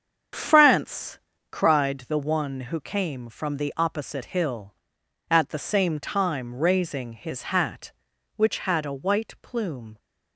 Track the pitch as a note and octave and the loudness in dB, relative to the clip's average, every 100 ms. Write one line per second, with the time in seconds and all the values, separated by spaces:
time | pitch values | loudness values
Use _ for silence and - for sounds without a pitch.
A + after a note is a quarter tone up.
0 | _ _ _ - - D4+ D4 F3 - - | _ _ _ -10 6 8 10 6 0 -12
1 | - - _ _ _ - E3+ D3+ C#3 C#3 | -14 -16 _ _ _ 2 4 4 2 -4
2 | - D3+ C#3 D#3 C#3+ C3+ B2 D#3+ - G3+ | -4 -4 0 -2 -2 -6 -4 -6 -4 -4
3 | F3+ C3 A#2 - D3+ C#3+ D3 - E3 D#3+ | -4 -6 -10 -6 -4 -2 -2 0 -2 -2
4 | - C3+ - F3+ D#3 A#2 G2+ _ _ _ | -8 -8 -4 -2 -2 -4 -10 _ _ _
5 | _ _ _ E3 D3+ - - G3+ F#3 D3+ | _ _ _ 2 2 -4 0 0 2 -2
6 | - G3+ F#3 C#3+ A#2+ B2 E3 F#3 E3+ C#3 | -4 -2 0 -2 -6 0 2 2 0 -6
7 | A#2+ A2+ - C3 - F#3 C#3 - - _ | -8 -10 -10 -10 -2 -2 -2 -6 -18 _
8 | _ _ _ - G#3+ - - E3 D3+ C#3 | _ _ _ 0 0 0 -2 -2 -2 -4
9 | F3+ G3+ A3 - - A#3+ G3+ C3 A2+ G#2+ | 0 0 -2 -16 -8 -4 -4 -6 -10 -16
10 | _ _ _ | _ _ _